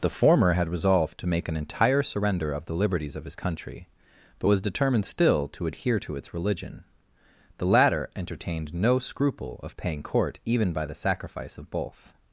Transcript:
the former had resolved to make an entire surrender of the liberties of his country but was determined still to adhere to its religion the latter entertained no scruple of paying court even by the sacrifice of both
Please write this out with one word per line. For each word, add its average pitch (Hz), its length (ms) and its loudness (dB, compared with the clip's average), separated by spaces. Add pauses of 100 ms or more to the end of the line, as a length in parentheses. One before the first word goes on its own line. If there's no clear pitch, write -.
the 87 80 2
former 120 440 4
had 87 160 2
resolved 87 500 2
to 87 80 -4
make 85 200 0
an 80 80 -4
entire 120 460 2
surrender 98 500 -2
of 73 140 -4
the - 80 -6
liberties 85 420 0
of 76 100 -8
his - 100 -10
country - 520 -6 (520)
but 90 100 4
was 101 160 6
determined 117 420 2
still 85 440 2
to - 180 -6
adhere 110 320 0
to - 160 -6
its - 180 -8
religion 90 520 -4 (720)
the 90 100 -2
latter 104 480 4
entertained 82 580 -6
no 117 280 2
scruple 69 640 -4
of - 140 -10
paying 78 280 -4
court - 400 0
even 113 280 2
by 78 140 -2
the 76 80 -8
sacrifice - 640 -4
of 76 120 -12
both - 440 -6 (180)